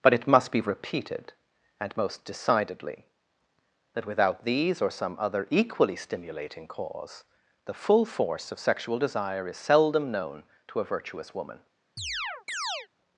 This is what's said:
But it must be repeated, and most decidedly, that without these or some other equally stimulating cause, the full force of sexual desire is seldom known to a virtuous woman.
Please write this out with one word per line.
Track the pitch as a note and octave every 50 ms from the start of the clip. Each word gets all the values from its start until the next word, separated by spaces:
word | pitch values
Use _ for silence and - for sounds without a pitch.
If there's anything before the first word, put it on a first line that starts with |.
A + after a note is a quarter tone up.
But | - B2+ A#2+
it | A#2+ -
must | C#3 C#3 B2+ B2 -
be | - A#2
repeated, | G#2+ G#2 F#2+ - - - - C#3+ - - - - - - - _ _ _ _ _ _ _ _ _
and | G#2 G2 -
most | A2+ G#2 F#2 - - _
decidedly, | - - - - - B2 A2 G#2 - F2+ - - D2+ - - - _ _ _ _ _ _ _ _ _ _ _ _ _ _ _ _ _ _
that | A#2+ -
without | G#2 G#2 G#2+ G2+ F#2+ F#2+ - -
these | A#2+ B2 C#3 D#3 F3+ F3 -
or | G#2 F#2
some | - - G#2 F2+ F2+ -
other | G#2+ G2+ G2 G2+ G2 -
equally | - F#3+ A3+ A#3 - - D3+ G2+ F2+
stimulating | - - _ A2 F2+ E2+ E2 D#2 D#2 D2 D2 - E2 D#2+
cause, | - - - F#2+ - - - - - - - - _ _ _ _ _ _ _ _
the | - G2+
full | - - - G#3 A3+ A3+
force | G#3+ - - A2+ E2+ D#2+ E2 - -
of | G2+ -
sexual | - B2 A2+ - - A#2+ A#2 A#2+
desire | C#3+ C3 - A2 G2+ G2 F#2+ F#2+ F#2 F2+
is | F2+
seldom | - - - D3 D#3 D#3 D#3 D3+ D#3 D3 C3
known | A2 G2 F2+ C#2+ C#2+ D2+ - _ _ _ _ -
to | - A2+
a | G2+
virtuous | - G2+ E2+ - - - E2 D2+ - -
woman. | G2 D#2 - - - _ _ _ _ _ _ _ - - - - - C6+ G5 E5+ B4+ - - - - C6+ A5+ F#5+ D5 A#4 F#4 _ _ _ _ _